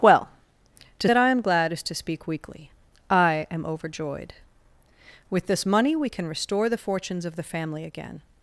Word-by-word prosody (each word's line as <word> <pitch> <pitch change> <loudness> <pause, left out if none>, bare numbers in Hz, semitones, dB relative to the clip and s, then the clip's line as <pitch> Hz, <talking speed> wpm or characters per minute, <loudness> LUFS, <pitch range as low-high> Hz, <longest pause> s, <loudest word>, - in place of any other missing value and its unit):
"Well, - - +8 0.7
to - - +3
that 235 +1 +6
I 250 +1 +7
am 255 -2 +3
glad 170 -5 +3
is 170 - -6
to 170 - -5
speak 160 0 -6
weakly. 155 -1 -9 0.4
I 170 -5 +4
am 160 -2 -6
overjoyed. 160 -2 -7 1.0
With 180 -1 -2
this 195 -1 +1
money 225 +10 +4
we 285 -6 -1
can 185 -5 -7
restore 200 - -1
the 235 - 0
fortunes 190 -3 -5
of 170 -1 -7
the 170 - -7
family 160 0 -6
again." - - -13
170 Hz, 180 wpm, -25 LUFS, 160-200 Hz, 1.0 s, Well